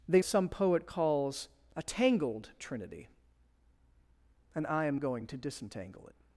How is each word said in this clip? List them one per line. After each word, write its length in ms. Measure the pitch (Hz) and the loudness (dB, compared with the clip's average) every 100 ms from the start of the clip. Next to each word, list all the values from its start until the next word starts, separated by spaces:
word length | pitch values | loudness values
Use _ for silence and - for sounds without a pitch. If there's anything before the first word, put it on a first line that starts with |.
| - | 6
They 160 | 185 | 4
some 240 | 185 208 185 | 6 2 2
poet 380 | - 196 170 175 | 2 2 2 0
calls 640 | - 160 147 139 135 - _ _ - | 0 2 4 0 -4 -12 _ _ -10
"a 60 | |
tangled 680 | - - 254 233 139 110 - - | -8 2 4 4 2 -4 -10 -16
trinity," 500 | - 123 90 82 - _ _ _ _ _ _ _ _ _ _ _ _ _ _ | -10 -10 -10 -14 -18 _ _ _ _ _ _ _ _ _ _ _ _ _ _
and 120 | 160 151 | -8 -2
I 180 | 156 | 0
am 120 | 151 139 | 0 0
going 260 | 139 120 110 | -2 -2 -6
to 80 | 131 | -8
disentangle 720 | 139 - 104 107 95 - - | -8 -8 -10 -10 -12 -14 -20
it. 60 | _ _ | _ _